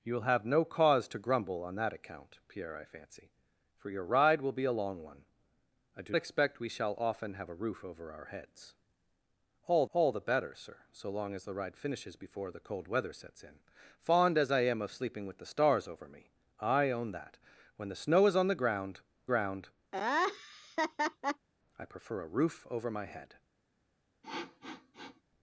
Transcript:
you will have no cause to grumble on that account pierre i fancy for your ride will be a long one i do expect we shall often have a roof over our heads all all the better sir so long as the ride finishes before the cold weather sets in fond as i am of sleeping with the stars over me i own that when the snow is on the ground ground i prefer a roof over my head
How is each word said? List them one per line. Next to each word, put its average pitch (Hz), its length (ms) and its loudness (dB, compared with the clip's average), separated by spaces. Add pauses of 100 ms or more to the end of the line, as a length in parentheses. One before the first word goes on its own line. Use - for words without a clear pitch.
you 117 100 -4
will 120 80 0
have 117 240 2
no 147 200 4
cause 151 440 4
to 110 100 -8
grumble 98 440 0
on 90 120 -8
that 107 180 -2
account - 540 -16
pierre 82 280 -8
i 76 100 -12
fancy - 460 -20 (460)
for 101 140 -8
your 95 140 -2
ride 143 360 6
will 135 100 0
be 127 120 -2
a 131 80 2
long 98 320 -2
one 71 220 -18 (720)
i - 60 -14
do - 140 -4
expect - 460 2
we 117 80 -4
shall 107 260 -2
often 110 400 -2
have 95 140 -8
a 85 60 -8
roof 98 280 -4
over 82 300 -10
our 78 140 -12
heads - 500 -14 (880)
all 160 260 4
all 160 220 4
the 104 100 -6
better 107 320 0
sir - 380 -18
so - 180 -8
long 101 240 -4
as 92 100 -10
the 101 100 -8
ride 92 220 -6
finishes 117 400 -8
before 95 360 -8
the 85 80 -14
cold 92 280 -8
weather 101 240 -2
sets - 320 -18
in - 160 -20 (400)
fond 175 380 6
as 139 120 2
i 135 100 4
am 123 200 2
of 104 120 -4
sleeping 110 340 -6
with 95 120 -10
the - 80 -14
stars 139 420 4
over 82 200 -12
me 71 220 -20 (280)
i 135 320 2
own 117 220 -4
that 80 260 -12 (380)
when 101 140 -6
the 92 140 -8
snow 180 220 6
is 180 100 4
on 185 120 4
the 170 140 0
ground 98 400 -2 (280)
ground 98 400 0 (2000)
i - 80 -10
prefer 98 360 -8
a 82 60 -8
roof 135 400 0
over 120 220 -4
my 104 160 -6
head 76 300 -14 (2000)